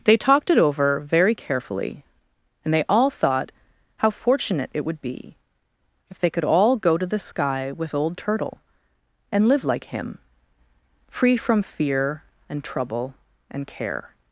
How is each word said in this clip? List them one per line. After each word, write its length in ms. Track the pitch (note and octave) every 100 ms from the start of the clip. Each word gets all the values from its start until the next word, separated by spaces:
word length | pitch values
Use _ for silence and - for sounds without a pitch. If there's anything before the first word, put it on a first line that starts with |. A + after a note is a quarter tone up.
They 140 | - A3
talked 320 | - C#4+ -
it 80 | D4
over 420 | D3+ C#3+ C#3+ C#3+
very 360 | D3 E3 F#3+
carefully, 680 | A#3 - B2+ - F#2+ - - _ _ _ _ _ _
and 80 | D#3
they 100 | D#3+ -
all 200 | G#3+ C#4
thought 420 | - C#3+ C3 B2+ _ _ _ _ _
how 120 | A3
fortunate 600 | - - C4+ - E3 C3
it 120 | D3
would 160 | D3+ D#3+
be 360 | B2 - - - _ _ _ _ _ _ _
if 100 | -
they 100 | F3
could 140 | -
all 320 | D3 E3 A3
go 220 | B3+ F3 E3
to 80 |
the 140 | F3+ F3
sky 520 | - - C#3+ C3+ C3+
with 220 | D3 D#3+
old 240 | D3 D#3+ F3
Turtle, 420 | - G#3+ - - _ _ _ _ _ _ _
and 160 | G#3 A3
live 180 | C#4
like 220 | C#3+ B2 -
him, 320 | A2 D2 - _ _ _ _ _ _ _ _ _
free 280 | - B3 B3
from 240 | - G#3+
fear 640 | G3 - D3 C3+ C3+ D3+ _ _ _
and 160 | D3
trouble 500 | - C#3+ B2 A#2 C3 - _ _ _
and 160 | C#3+ C#3
care. 480 | - G#2+ B1+ - _ _